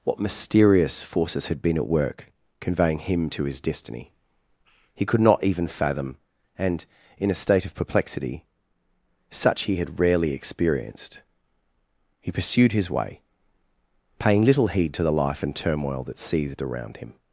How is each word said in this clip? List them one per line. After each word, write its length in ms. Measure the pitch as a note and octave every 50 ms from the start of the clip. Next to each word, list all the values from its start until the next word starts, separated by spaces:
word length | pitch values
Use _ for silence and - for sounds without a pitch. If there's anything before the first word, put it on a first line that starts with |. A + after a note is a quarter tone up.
| _
What 160 | - - -
mysterious 840 | G2+ G2 - - - - - A2 G#2+ G2+ G2 F#2 D#2+ C#2+ - - -
forces 440 | - - F2 E2 F2 - - -
had 140 | - E2 C#2
been 160 | - E2+ E2
at 80 | D#2+ -
work 460 | C2 D#2+ D#2 D2 A#1+ G#1+ - - _ _ _ _ _ _ _
conveying 400 | - F2+ F2+ E2+ F2 E2 D#2 D#2
him 280 | - - F#2 F2 E2
to 180 | D2+ - - D2+
his 140 | C#2 C#2 C#2
destiny, 540 | - D#2+ D2+ - - - A1+ A#1+ - _ _ _ _ _ _ _ _ _ _ _ _ _ _ _ _ _ _
he 100 | - G2+
could 160 | - - A2+
not 220 | A2+ A2+ G2+ - -
even 240 | G2 F2+ F2 E2+
fathom 500 | D#2 - - D#2 D2 C#2 C#2 C#2 C2+ C2+ _ _ _ _ _ _ _ _
and, 280 | - F#2 F#2 F2 D#2+ - _ _ _ _ _ _
in 140 | _ F#2+ G2+
a 40 | F2+
state 300 | - - - G2+ F#2 -
of 100 | - _
perplexity, 680 | - D2+ - - G#2 - - - - C#2 B1 C2 D#2 _ _ _ _ _ _ _ _ _ _ _ _ _ _ _ _ _ _
such 320 | - - - C#3 - -
he 140 | - - G2
had 220 | F2 E2+ - D#2+ -
rarely 340 | F2 F2 F2+ F2 E2 D#2
experienced, 920 | C2+ C2+ - - - - E2+ E2 D2 C2 A1+ A1 - - - - - - _ _ _ _ _ _ _ _ _ _ _ _ _ _ _ _ _ _ _ _
he 120 | _ -
pursued 400 | - - - - - B2 B2 A#2
his 180 | G2+ G#2+ F#2 F#2
way, 300 | C#2 C2 G#1 G1+ - - _ _ _ _ _ _ _ _ _ _ _ _ _ _ _ _ _ _ _ _
paying 260 | - A2 G#2 G#2 A2
little 240 | B2+ C3+ C#3 A#2+ F#2+
heed 240 | F#2+ G2 F2 D#2 C#2+
to 80 | -
the 100 | E2+ D#2
life 300 | D#2 D2+ C#2+ C#2 C#2+ -
and 120 | - D2 C2+
turmoil 500 | - - E2+ D#2 D2+ D2 C#2 C#2 C2 B1+
that 140 | C2 B1+ -
seethed 440 | - - - D#2 D2 C#2 C2+ -
around 360 | C2+ C2 B1 A#1+ A1+ A1 A1+ -
him. 160 | - A1+ - _ _ _